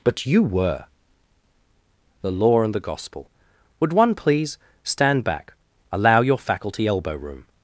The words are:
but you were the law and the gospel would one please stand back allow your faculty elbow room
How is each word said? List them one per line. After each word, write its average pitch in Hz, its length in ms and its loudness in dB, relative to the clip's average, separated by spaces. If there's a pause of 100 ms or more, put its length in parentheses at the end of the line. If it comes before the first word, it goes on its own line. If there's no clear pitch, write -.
but - 240 -2
you 180 160 2
were 92 440 -2 (1400)
the 95 100 -4
law 113 300 4
and 107 120 -2
the 104 60 -4
gospel - 500 -12 (500)
would 160 120 -2
one 220 220 4
please 151 440 -2 (260)
stand 139 400 0
back 82 300 -6 (380)
allow 113 300 4
your 131 160 2
faculty 104 500 -4
elbow 90 260 -2
room 69 300 -12 (200)